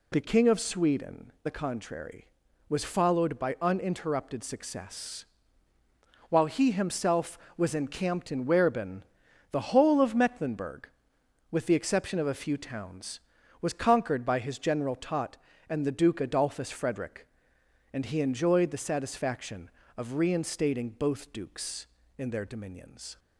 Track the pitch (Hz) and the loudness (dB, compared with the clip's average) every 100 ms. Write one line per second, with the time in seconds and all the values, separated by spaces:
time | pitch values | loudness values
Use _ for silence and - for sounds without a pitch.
0 | _ 151 - 220 233 214 - 185 165 135 | _ -4 4 6 6 4 0 2 2 2
1 | 50 - - _ 156 - 143 117 - - | -2 -14 -18 _ -8 -4 -6 -6 -8 -10
2 | 76 - _ _ _ _ _ 147 - - | -10 -14 _ _ _ _ _ -4 0 2
3 | 175 170 165 131 131 - 175 185 185 175 | 4 4 2 -2 -4 0 0 0 -2 -4
4 | 160 139 - 123 - 123 - 101 95 - | -2 -4 -4 -10 -8 -10 -10 -12 -12 -12
5 | - - - _ _ _ _ _ _ _ | -12 -14 -16 _ _ _ _ _ _ _
6 | _ _ _ 165 156 - 269 190 185 - | _ _ _ 4 4 4 2 4 -2 0
7 | 185 170 160 - - - 170 156 139 - | 2 2 0 -14 -18 -2 0 0 -4 -2
8 | 180 180 - 135 127 175 170 117 95 95 | -2 -2 -4 -4 4 6 6 2 -8 -10
9 | - _ _ _ _ 139 - 254 311 294 | -16 _ _ _ _ -4 4 6 8 6
10 | 262 226 247 247 143 101 90 67 - _ | 4 4 2 2 -4 -4 -8 -10 -18 _
11 | _ _ _ _ _ 165 - 160 - 196 | _ _ _ _ _ -4 2 2 4 -2
12 | - 180 143 135 - 143 - 117 95 92 | 0 -2 -2 -2 -4 -4 -4 -10 -10 -12
13 | - - _ _ _ _ 170 - 233 233 | -14 -14 _ _ _ _ -6 0 4 4
14 | 226 135 120 127 120 131 165 151 139 123 | 4 -2 0 -2 -2 -4 0 0 -2 -4
15 | - 151 123 - _ _ - 156 143 131 | -4 -4 -4 -10 _ _ -6 -2 -2 4
16 | 170 165 131 135 139 - 127 - 131 101 | 2 4 0 2 2 -2 -10 -4 -4 -4
17 | 87 - - _ _ _ _ _ _ 135 | -8 -12 -20 _ _ _ _ _ _ -8
18 | 120 156 139 123 170 180 170 143 - 147 | -4 0 0 2 4 4 4 -2 -4 -4
19 | 135 - 135 120 - 98 82 _ _ - | -4 -4 -4 -4 -10 -12 -14 _ _ -10
20 | 117 135 175 175 156 - 151 123 120 107 | -6 0 2 0 -2 0 0 0 -6 0
21 | 147 135 - 113 90 - - - - _ | 0 0 -6 -12 -12 -10 -10 -10 -16 _
22 | _ - 131 110 101 117 101 90 82 - | _ -8 -4 -4 -6 -8 -10 -14 -18 -18
23 | - - _ | -18 -18 _